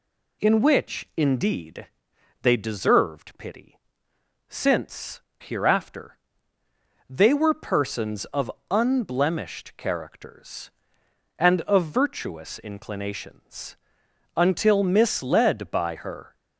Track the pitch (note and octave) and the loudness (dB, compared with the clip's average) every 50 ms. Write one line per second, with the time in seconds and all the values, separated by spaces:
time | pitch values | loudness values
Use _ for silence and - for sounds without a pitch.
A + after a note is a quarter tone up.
0 | _ _ _ _ _ _ _ _ - G#3+ A3 A3 A3 D4+ D4 F3+ - - - - | _ _ _ _ _ _ _ _ 2 2 4 4 4 4 4 4 2 -2 -12 -12
1 | - _ _ - D3+ C#3 C3+ B2 D3 G#3+ E3+ F#2 D#2+ D#2 - - G#2 _ _ _ | -12 _ _ 0 2 2 2 0 0 -2 -2 -4 -8 -10 -14 -14 -16 _ _ _
2 | _ _ _ _ _ _ _ _ - B2 B2 A2+ G2 A2+ G#2+ G2 - F#3+ B3 G3 | _ _ _ _ _ _ _ _ 2 2 2 4 0 -6 -6 -2 2 4 4 4
3 | A2 E2 D#2 D#2 _ - - - - G2 - - - - _ _ _ _ _ _ | 4 0 -6 -14 _ -20 -20 -14 -14 -12 -12 -14 -20 -20 _ _ _ _ _ _
4 | _ _ _ _ _ _ _ _ _ _ - - - C#4 B3+ D3 A2 _ - - | _ _ _ _ _ _ _ _ _ _ -14 -2 2 2 2 2 0 _ -14 -16
5 | - - - - _ _ _ _ - - A#2+ G2+ G2+ B2 F3+ G3 - - - F#2 | -14 -14 -16 -18 _ _ _ _ -12 -8 -6 0 2 2 2 2 -2 -10 -16 -16
6 | - - _ _ _ _ _ _ _ _ _ _ _ _ _ _ _ _ _ _ | -16 -16 _ _ _ _ _ _ _ _ _ _ _ _ _ _ _ _ _ _
7 | _ _ C3 C3 G3 A#3+ C#4+ C#4 D#4 D#4 D#4 D#4 - - G3 D3+ C#3 - - B2 | _ _ 2 4 4 6 6 4 2 2 2 0 -2 0 2 2 2 0 -2 -4
8 | A2 G#2+ G#2+ G#2 - - - C#3+ C3 A#2 - _ _ _ F3+ G#3+ A#3+ B3+ C4 C4 | -2 -2 -4 -6 -8 -4 -2 -2 -2 -2 -6 _ _ _ 0 0 2 2 0 0
9 | G#3 - C3 B2+ C#3 D#3+ E3+ C#3+ F#2 - - - - - _ - - G2+ F2+ E2+ | -2 -2 0 0 0 0 0 -4 -6 -8 -12 -16 -16 -18 _ -6 -2 -2 -2 -2
10 | D#2 D2+ - _ - - B1 - _ - - - - - _ _ _ _ _ _ | -4 -10 -16 _ -18 -18 -18 -18 _ -18 -16 -16 -16 -18 _ _ _ _ _ _
11 | _ _ _ _ _ _ _ - E3 F3+ F3+ F3+ - - G3+ F#3+ E3+ D3+ D3+ B3 | _ _ _ _ _ _ _ 2 4 4 4 2 2 2 2 2 2 2 0 0
12 | C#4 C#4 - - - G2+ E2 D#2+ D#2+ - - - - G#2+ G2+ G2+ - - G#2 G2 | 0 0 -2 -8 -8 -8 -8 -8 -12 -14 -14 -12 -10 -10 -10 -10 -8 -8 -8 -6
13 | G2+ G2+ G#2 - - E2 E2 D#2+ _ _ - - - - - _ _ _ _ _ | -6 -6 -6 -8 -12 -14 -18 -20 _ _ -16 -16 -16 -16 -18 _ _ _ _ _
14 | _ _ _ _ _ _ _ E3 F3 F#3 F3+ - - G#3+ G#3 G3+ G3 F3+ F3+ G#3 | _ _ _ _ _ _ _ 2 2 2 2 2 2 2 2 4 2 2 4 4
15 | A#3 A3 - - C3 B2+ D3+ G#3 B3 G#3+ C3+ G2 G2 - - F#2 E2+ E2+ E2 - | 2 2 0 -6 -2 0 2 2 2 2 0 -2 -6 -4 -2 -2 -2 -2 -6 -6
16 | - G2 E2+ D2+ D#2+ - _ _ _ _ _ | -8 -10 -10 -10 -14 -18 _ _ _ _ _